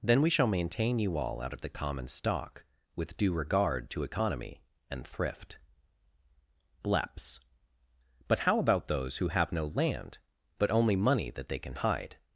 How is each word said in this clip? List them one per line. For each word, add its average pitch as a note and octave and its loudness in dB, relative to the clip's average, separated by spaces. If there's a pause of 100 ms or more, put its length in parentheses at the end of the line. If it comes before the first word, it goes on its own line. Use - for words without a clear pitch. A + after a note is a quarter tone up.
Then A#2+ 6
we D#3+ 4
shall C#3+ 4
maintain G#2+ 0
you G2 0
all A#1 -2
out B1+ -4
of B1 -12
the D#2 -6
common C#2 -4
stock, - -2 (300)
with E2 -6
due G2 2
regard D2+ 0
to D2+ -4
economy C#2 -4 (260)
and C2 -8
thrift. - -6 (1200)
BLEPS. - 0 (880)
But A2+ 2
how G3+ 2
about A#2 2
those C2+ -2
who F2+ 0
have E2+ 2
no D#2+ -2
land, F#2+ -4 (400)
but G#2 2
only A2+ 4
money G2 2
that C2 -8
they C2+ -2
can C2 -8
hide? F#2 -4 (180)